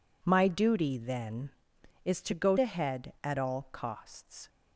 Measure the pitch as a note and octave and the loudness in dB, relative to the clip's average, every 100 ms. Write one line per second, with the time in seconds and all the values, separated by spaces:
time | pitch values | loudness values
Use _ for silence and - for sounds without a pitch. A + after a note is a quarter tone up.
0 | _ _ F3 F#3 F#3+ E3+ A3 A3 D3+ C3 | _ _ 2 4 4 4 2 4 0 0
1 | A2+ B2+ A2 A2+ C#3 _ _ _ - _ | -4 -4 -4 -6 -8 _ _ _ -20 _
2 | - F#3 - F3 G3 F#3+ B3 F3 C#3+ C3 | -4 -4 -4 0 2 4 2 0 -2 -2
3 | C3 - C#3+ C#3 C3 C3 C3+ - A#2+ G#2+ | -8 -8 -4 -2 0 -4 -8 -8 -8 -8
4 | - - _ - - _ _ | -14 -20 _ -20 -20 _ _